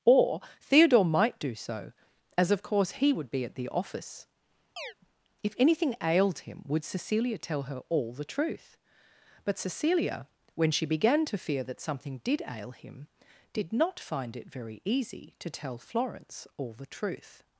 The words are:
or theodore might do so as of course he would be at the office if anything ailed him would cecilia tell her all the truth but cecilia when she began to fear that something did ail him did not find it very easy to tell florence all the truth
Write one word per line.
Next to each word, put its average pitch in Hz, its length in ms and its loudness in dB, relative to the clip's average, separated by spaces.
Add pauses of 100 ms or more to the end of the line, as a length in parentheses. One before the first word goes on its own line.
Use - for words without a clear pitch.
or 247 360 6 (200)
theodore 269 440 8
might 170 340 2
do 123 160 -2
so 117 360 -8 (460)
as 175 140 4
of 196 120 2
course 202 280 2
he 285 220 2
would 160 200 -4
be 131 140 -2
at - 120 -8
the 123 120 -4
office - 580 -6 (1160)
if 208 140 -2
anything 294 440 4
ailed 180 380 2
him 98 260 -14
would 151 180 0
cecilia 220 540 -2
tell 143 260 -4
her 127 260 -6
all 123 220 0
the 139 140 -8
truth - 520 -4 (640)
but 202 160 -4
cecilia 190 680 -2 (280)
when 160 160 4
she - 140 -2
began 220 400 2
to 202 120 -6
fear 135 260 -2
that 123 180 -10
something 135 420 -6
did 285 240 -2
ail 113 240 -8
him 120 360 -16 (460)
did 190 200 -4
not 311 260 0
find 131 380 -6
it 160 140 -12
very 113 340 -8
easy 226 540 -4
to - 100 -10
tell 131 300 -8
florence - 680 -6 (100)
all 123 160 -8
the 123 140 -14
truth - 560 -8 (180)